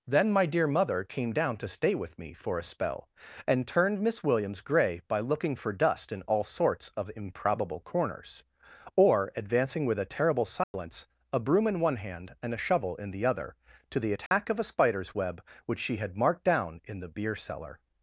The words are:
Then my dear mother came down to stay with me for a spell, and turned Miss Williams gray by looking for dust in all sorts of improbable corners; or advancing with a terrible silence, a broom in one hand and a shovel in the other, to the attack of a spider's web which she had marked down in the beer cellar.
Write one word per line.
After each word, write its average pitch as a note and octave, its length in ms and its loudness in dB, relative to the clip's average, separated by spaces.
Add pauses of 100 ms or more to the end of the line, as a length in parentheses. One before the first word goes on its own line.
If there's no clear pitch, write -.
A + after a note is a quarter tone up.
Then E3 240 4
my F#3+ 160 4
dear E3 180 2
mother C#3 380 2
came A#2 280 -4
down B2+ 260 0
to G#2 100 -6
stay - 260 0
with F2+ 240 -6
me E2 160 -12
for F#2 240 -4
a E2+ 60 -4
spell, - 440 -4 (380)
and B2+ 220 2
turned F#3+ 340 2
Miss A3 220 -2
Williams G#2 380 0
gray A2 460 0
by G#2+ 120 0
looking C#3+ 360 0
for - 160 -4
dust G#2+ 400 0
in F#2+ 120 -6
all G#2+ 200 0
sorts - 540 -2
of G2+ 180 -6
improbable G2+ 640 -2
corners; - 640 -4 (520)
or B2+ 400 6
advancing B2 500 0
with A2 140 2
a G2 60 0
terrible C#3+ 400 2
silence, - 600 -6 (260)
a C3 80 0
broom E3 280 4
in G3 120 0
one D#3+ 180 2
hand F#2 440 -10
and A#2 100 -4
a A2+ 120 -4
shovel G#2 320 2
in G2+ 160 -8
the G2 160 0
other, F#2+ 280 -2 (360)
to C#3 80 0
the G#2+ 140 0
attack F#3 380 0
of A3 120 -2
a - 80 -4
spider's G2+ 460 0
web F2+ 300 -4 (200)
which A2+ 160 -4
she B2 160 -2
had G2 200 -6
marked D3 280 0
down G2 400 0
in G2 160 -10
the F2+ 80 -10
beer G#2 260 -4
cellar. D2 460 -10 (220)